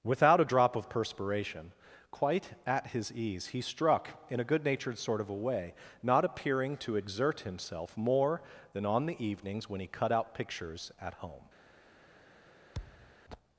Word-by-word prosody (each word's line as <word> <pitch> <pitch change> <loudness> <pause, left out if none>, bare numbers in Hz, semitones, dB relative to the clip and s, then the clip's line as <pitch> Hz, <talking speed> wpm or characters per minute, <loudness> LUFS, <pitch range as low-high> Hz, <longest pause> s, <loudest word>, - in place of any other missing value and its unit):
Without 150 +8 +8
a - - +6
drop 125 -2 +5
of 110 -2 -4
perspiration, 100 -6 -3 0.4
quite - - 0
at - - 0
his 115 -4 -4
ease, 110 -6 -4
he 125 - -4
struck 155 +3 +1
in 125 -1 -1
a - - 0
good 155 +5 +2
natured 130 -4 0
sort 110 -2 -1
of 105 - -4
a 100 - -5
way, 100 -5 -2 0.3
not 125 +7 +5
appearing 140 -5 0
to 115 -4 -3
exert 105 +10 0
himself 95 +2 -8
more 135 +8 +3 0.3
than 100 +1 -4
on 115 +6 +3
the 165 -5 -4
evenings 100 0 -5
when 100 -2 -6
he 95 - -7
cut 110 +5 -2
out 115 -1 +1
pictures 85 -5 -7
at - - -7
home. - - -14
115 Hz, 160 wpm, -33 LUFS, 100-130 Hz, 0.4 s, Without